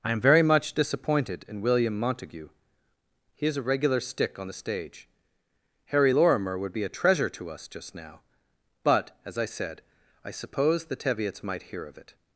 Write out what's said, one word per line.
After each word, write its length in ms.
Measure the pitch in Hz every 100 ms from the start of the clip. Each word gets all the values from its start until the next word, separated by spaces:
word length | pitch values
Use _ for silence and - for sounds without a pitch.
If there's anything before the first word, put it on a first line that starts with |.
I 80 | 113
am 100 | 117
very 200 | 123 160
much 320 | 160 151 -
disappointed 720 | - 147 - - 151 123 87 -
in 140 | 104
William 380 | 113 123 117 104
Montague; 500 | 120 123 85 82 78 _ _ _ _ _ _ _ _
he 100 | _
is 100 | 151
a 60 | 143
regular 380 | 120 135 143 127
stick 400 | - - 131 -
on 100 | 95
the 60 |
stage. 560 | - - 98 78 - - _ _ _ _ _ _ _ _
Harry 260 | 143 139
Lorimer 480 | 131 170 123 98 92
would 140 | 98
be 100 | 104
a 60 | 98
treasure 420 | - 175 175 107
to 180 | - 85
us 180 | 76 -
just 280 | 85 -
now; 260 | 87 80 76 _ _ _ _ _ _
but, 360 | 151 120 - _
as 140 | 101 90
I 80 | -
said, 340 | - 87 80 _ _ _ _
I 60 | 104
suppose 560 | - - - 147 165
the 120 | - 131
Teviots 460 | 139 110 104 -
might 300 | 101 92 -
hear 140 | 92 76
of 100 | 73
it. 160 | - _ _